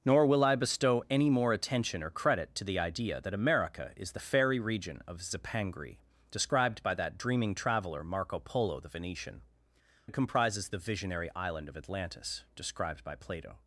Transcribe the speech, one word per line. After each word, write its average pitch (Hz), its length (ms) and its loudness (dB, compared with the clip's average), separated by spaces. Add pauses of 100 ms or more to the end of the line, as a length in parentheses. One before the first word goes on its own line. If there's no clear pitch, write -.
Nor 143 220 8
will 139 180 6
I 139 120 6
bestow 127 560 2
any 143 180 6
more 120 240 6
attention 110 480 0
or 78 80 -4
credit 107 460 0
to - 80 -6
the 95 160 0
idea 85 420 -2
that 98 140 -4
America 107 600 0
is - 180 -10
the - 120 -10
fairy 131 340 4
region 104 460 -4
of 87 160 -12
Zipangri, 92 800 -6 (320)
described 123 500 2
by 95 140 0
that 87 240 -4
dreaming 123 340 0
traveler 95 500 -2
Marco 92 360 -4
Polo 98 400 -2
the 82 100 -14
Venetian; 85 540 -10 (600)
it - 80 -14
comprises 117 560 0
the 101 100 -6
visionary 90 560 -4
island 82 340 -6
of 73 80 -12
Atlantis, 92 680 -8 (100)
described 85 480 -6
by 76 120 -10
Plato. - 520 -12